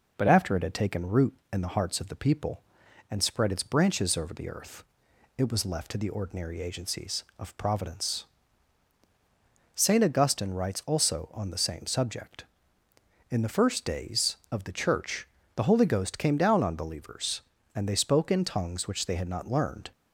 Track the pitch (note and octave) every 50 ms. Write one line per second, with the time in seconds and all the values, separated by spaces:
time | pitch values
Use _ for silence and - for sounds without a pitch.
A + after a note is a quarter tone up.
0 | _ _ _ - G#2 A2 D#3+ F#3 - - G2+ F2+ D#2+ E2 - - G#2+ G2 - G2
1 | F2 F2+ G2+ C3 C#3 G2+ - _ _ _ - G2 F2+ F2+ - G#2+ F#2+ E2+ - -
2 | F#2+ - - - - C3+ D3+ - - - F#2+ - _ _ _ _ - - - -
3 | _ _ G#2+ G2+ - - - - A2+ G2+ F#2+ - - - - C#3+ F3 G3 F#3 -
4 | G2+ F2 - F2 D#2+ - - - E2+ E2 - - - - - - - _ _ _
5 | _ _ _ _ _ _ _ - C3+ A#2 A#2 G#2+ - F#2+ F2+ - - - - G2+
6 | G#2+ F#2+ - G#2 G2 F2+ - F#2 E2+ E2 E2+ E2+ F2 F2+ - - F2 - - -
7 | - - - - - _ _ - - - - - - G#2 G#2+ G2+ F#2 D#2+ E2+ F#2+
8 | - - - - - _ _ _ _ _ _ _ _ _ _ _ _ _ _ _
9 | _ _ _ _ _ _ _ _ _ _ _ _ _ _ _ - - - G3+ A3+
10 | A3 E3+ C3 C3+ C#3+ C#3 - - G#2 F#2+ F#2 F#2 F#2 G2 F#2+ - - - D3+ D#3
11 | - - - D#2 E2 - - A2 G#2 F#2 F2+ F#2 - - F2 - G2+ - - C3+
12 | C3 A2+ - - - - - - - _ _ _ _ _ _ _ _ _ _ _
13 | _ _ _ _ _ _ B2+ A#2 A2+ A2 - - A#3 B3+ - - _ - D#2 C#2
14 | C2 - A2 - - - - _ _ _ B2+ G#2 F#2+ - F#2+ - - F#3 D3 -
15 | - - - - - _ _ _ _ _ _ - G#2+ C#3 A3 A#3 A#3+ E3 A#2+ G2
16 | F#2+ - - - - D#3 D3 C#3+ E3+ G#3+ A3+ F#3 A#2+ F2 E2 D#2+ E2 D#2+ D#2+ D2+
17 | - - - - - - - - _ _ _ _ _ _ _ G#2+ G2+ G2+ G2+ -
18 | - - C#3 D3+ D#3+ - F#3+ F#3 F3+ - - G#2 F2+ E2+ F2 F2+ - - G2 -
19 | - - F2+ F2+ F2+ F2 F2+ E2+ - - A#2+ D3 C3+ D#2 - G#2 - - _ _
20 | _ _